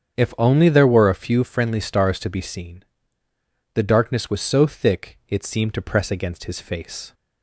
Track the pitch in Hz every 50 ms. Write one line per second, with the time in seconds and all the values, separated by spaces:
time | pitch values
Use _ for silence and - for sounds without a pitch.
0 | _ _ _ - 120 - - - 117 123 135 151 170 170 147 143 139 127 120 113
1 | 107 98 92 - - - 117 123 127 - - - 120 117 113 107 - - - 104
2 | 95 95 95 - - 101 92 95 92 - - 95 87 85 87 90 _ _ _ _
3 | _ _ _ _ _ _ _ _ _ _ _ _ _ _ _ 117 107 98 113 110
4 | 117 - 131 117 - - 104 - - - - 135 151 151 - _ - 117 92 -
5 | - - - _ _ _ 101 98 - - - 110 110 110 - 101 - - - 107
6 | 98 - 101 87 - 90 87 _ - - 90 - - - 90 85 82 - - -
7 | - - _ _ _ _ _ _